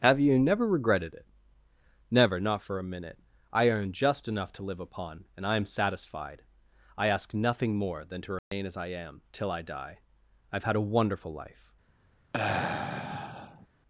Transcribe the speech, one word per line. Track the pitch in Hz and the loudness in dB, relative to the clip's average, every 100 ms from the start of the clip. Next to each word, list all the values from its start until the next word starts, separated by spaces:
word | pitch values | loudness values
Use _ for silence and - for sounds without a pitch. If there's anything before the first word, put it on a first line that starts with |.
"Have | 123 139 | 6 8
you | 143 131 | 6 6
never | 139 208 233 | 6 4 2
regretted | 170 113 98 82 | 2 4 4 2
it?" | - - _ _ _ _ _ _ _ _ | -12 -20 _ _ _ _ _ _ _ _
"Never, | 120 117 90 | 4 6 4
not | 104 104 | 0 -2
for | - 98 | -4 -6
a | 92 | -4
minute. | 90 85 - _ _ _ | -8 -10 -16 _ _ _
I | 110 120 | 4 4
earn | 110 98 | 4 -2
just | 90 135 143 - | 2 2 2 -4
enough | 107 90 | -4 -6
to | - | -8
live | 98 90 | -8 -8
upon, | 85 - 85 80 - - | -10 -8 -10 -10 -18 -6
and | |
I'm | 95 110 101 | 0 0 0
satisfied. | - 101 92 - 80 73 73 _ _ _ _ _ - | 0 0 -2 -10 -10 -10 -12 _ _ _ _ _ -2
I | |
ask | 104 98 - | 2 2 -2
nothing | 107 117 120 117 | -2 0 0 -2
more | 104 98 78 | 0 -2 -4
than | 80 90 | -8 -10
to | 87 | -8
remain | 92 _ 98 | -8 _ -6
as | 98 | -6
I | 90 87 | -6 -8
am | 90 82 73 _ | -8 -10 -16 _
till | - 101 | -6 -4
I | 85 | -4
die. | 82 71 67 - _ _ _ _ _ | -6 -10 -10 -16 _ _ _ _ _
I've | 101 | -4
had | 110 | 0
a | 107 104 | 0 2
wonderful | 117 107 95 87 | 2 2 -2 -8
life." | 76 - - _ _ _ _ _ _ _ - - - - - - - - - - - - - - _ | -12 -14 -20 _ _ _ _ _ _ _ -2 0 0 -2 -4 -6 -6 -8 -10 -10 -14 -18 -20 -20 _